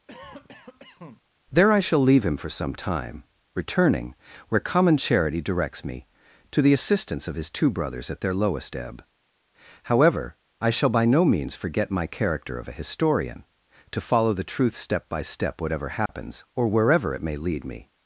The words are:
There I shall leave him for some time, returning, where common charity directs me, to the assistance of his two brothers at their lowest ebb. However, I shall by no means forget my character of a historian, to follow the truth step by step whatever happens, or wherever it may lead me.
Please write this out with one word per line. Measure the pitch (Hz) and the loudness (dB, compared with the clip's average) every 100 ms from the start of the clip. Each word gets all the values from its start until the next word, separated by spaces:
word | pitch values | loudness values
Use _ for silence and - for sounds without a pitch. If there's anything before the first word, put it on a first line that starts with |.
| - 508 554 294 _ - - _ - _ 160 110 _ _ _ | -20 -20 -18 -20 _ -20 -20 _ -20 _ -20 -20 _ _ _
There | 139 208 | 4 6
I | 208 | 4
shall | - 156 | 4 4
leave | 131 135 95 | 6 6 4
him | |
for | 73 80 | -2 -4
some | - 73 | -4 -4
time, | 64 - 80 60 60 _ _ _ | -4 -4 -4 -4 -12 _ _ _
returning, | - 85 - 180 78 60 - - - - | -8 -2 2 4 2 -4 -14 -20 -20 -2
where | 110 | -2
common | - 175 180 151 | 2 2 4 4
charity | - 107 80 82 | 4 2 2 -2
directs | 78 87 76 - | -2 -2 -2 -6
me, | 73 64 - _ _ _ _ | -10 -10 -14 _ _ _ _
to | - | 2
the | 139 | 4
assistance | 139 - 202 - 80 | 4 2 -2 0 -6
of | - 76 | -4 -6
his | 78 | -8
two | - 147 | 0 0
brothers | 90 71 62 - | 0 -4 -6 -8
at | 78 | -6
their | 98 | -2
lowest | 95 104 71 - | 0 0 -2 -6
ebb. | 65 62 60 - _ _ _ _ _ - - | -10 -10 -12 -20 _ _ _ _ _ -20 -20
However, | - 120 156 101 62 - _ _ | -2 4 4 2 -8 -14 _ _
I | 117 | -2
shall | - 139 | 2 0
by | 113 | 2
no | 117 143 | 4 4
means | 180 90 65 | 4 2 -2
forget | - 90 78 104 | -6 -4 -4 -2
my | 95 | -2
character | 85 - 101 76 - 60 | -4 -2 -2 -2 -6 -10
of | 58 | -10
a | 60 | -10
historian, | - - 160 131 64 58 - _ _ _ _ | -10 -2 0 0 -4 -10 -20 _ _ _ _
to | - | -10
follow | - 120 113 | 0 2 2
the | 95 | 0
truth | - - 123 | -4 0 0
step | - - 104 _ | 0 -4 -4 _
by | 82 | -8
step | - - 85 - | -6 -4 -4 -2
whatever | 78 78 69 | -4 -2 -4
happens, | - 107 - 58 - - | -4 -6 -6 -12 -14 -10
or | - 117 | -2 0
wherever | 110 113 160 98 | 2 4 2 0
it | 65 | -4
may | 80 73 | -4 -4
lead | 85 76 | -2 -4
me. | 64 57 - _ | -6 -12 -16 _